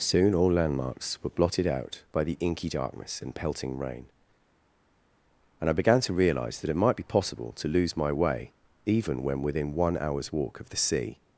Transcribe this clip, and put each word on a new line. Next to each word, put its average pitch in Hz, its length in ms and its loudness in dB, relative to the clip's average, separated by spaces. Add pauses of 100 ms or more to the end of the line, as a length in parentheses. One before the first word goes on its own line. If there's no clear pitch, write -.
Soon 95 320 4
all 90 180 4
landmarks 69 680 -2
were - 80 -6
blotted 87 380 2
out 67 340 -4 (100)
by 78 120 0
the 76 160 -2
inky 85 300 -2
darkness - 520 -6
and 64 140 -10
pelting 69 420 -4
rain, 64 300 -8 (1500)
and 80 80 2
I 80 40 2
began 110 280 6
to 101 120 -2
realize 76 460 2
that 76 120 -4
it 82 120 2
might 117 120 4
be - 180 -10
possible 90 440 0
to - 100 -6
lose 85 280 2
my 76 160 0
way 71 420 -2 (340)
even 104 340 0
when 67 220 -2
within 73 320 -2
one 85 220 2
hour's 71 340 -4
walk 69 300 -4
of - 80 -16
the - 80 -8
sea. 62 420 -2 (180)